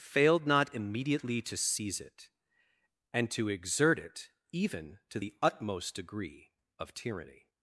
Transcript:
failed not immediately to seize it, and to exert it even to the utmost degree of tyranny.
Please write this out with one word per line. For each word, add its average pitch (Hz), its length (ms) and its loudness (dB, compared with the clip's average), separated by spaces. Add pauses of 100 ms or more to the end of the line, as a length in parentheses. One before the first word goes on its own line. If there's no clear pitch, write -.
failed 151 460 4
not 143 260 4
immediately 120 680 -2
to - 120 -8
seize - 460 -2
it, - 280 -18 (840)
and 120 180 2
to 113 160 -2
exert 101 520 2
it - 320 -16 (200)
even 95 480 -6 (100)
to - 100 -6
the 101 260 -6
utmost 104 520 -2
degree 87 580 -10 (260)
of - 160 -10
tyranny. 85 540 -10 (140)